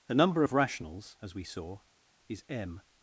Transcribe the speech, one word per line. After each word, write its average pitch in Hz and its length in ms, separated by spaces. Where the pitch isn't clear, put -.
The 120 80
number 160 280
of 139 120
rationals, 104 680
as 95 120
we 95 80
saw, 90 380
is 107 220
M 95 320